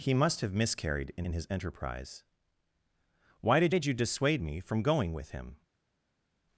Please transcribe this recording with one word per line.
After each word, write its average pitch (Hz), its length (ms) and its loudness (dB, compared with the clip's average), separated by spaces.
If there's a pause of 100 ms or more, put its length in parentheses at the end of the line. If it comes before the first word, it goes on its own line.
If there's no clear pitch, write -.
He 131 140 2
must 151 260 2
have 104 100 -2
miscarried 80 640 0
in 87 120 -4
in 87 120 -2
his 82 180 -4
enterprise. 71 720 -6 (1160)
Why 123 180 6
did 175 160 4
did 175 140 2
you 143 80 0
dissuade 123 500 0
me 78 200 -4
from 110 200 0
going 131 300 2
with 76 200 -8
him?" 65 260 -12 (1000)